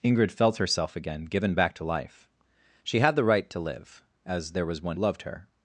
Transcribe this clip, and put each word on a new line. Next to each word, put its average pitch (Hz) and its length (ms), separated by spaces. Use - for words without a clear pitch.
Ingrid 117 280
felt 113 260
herself 90 380
again 80 300
given 98 280
back 87 220
to - 80
life. 80 440
She - 180
had 151 140
the 135 100
right 107 260
to 92 80
live, - 440
as 85 280
there 87 120
was 80 160
one 85 160
loved 98 260
her. - 240